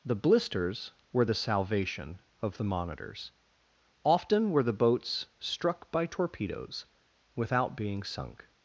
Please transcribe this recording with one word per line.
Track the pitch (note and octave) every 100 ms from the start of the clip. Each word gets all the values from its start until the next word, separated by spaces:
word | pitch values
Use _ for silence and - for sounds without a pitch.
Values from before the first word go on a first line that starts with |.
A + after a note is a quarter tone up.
The | B2+
blisters | G#2+ D3+ A3+ - G2+ F2 G#2+ - _ _
were | B2+
the | A2+
salvation | G#2+ - G2+ F#2+ G#2 F#2 - C#2+ F2+ _ _
of | G#2+ -
the |
monitors. | G#2 F2+ F2 D#2 G#1+ - - _ _ _ _ _ _ _
Often | D3 F3 - G#3 A3
were | D3+
the | A#2+
boats | G#2+ A#2+ B2 - - - _
struck | - - E3+ F3 -
by | E3 E3
torpedoes | - F3 - G2 - C2 - - _ _ _ _
without | - A#2 B2+ C3 B2+
being | G#2 G2
sunk. | F#2+ - B1+ - - _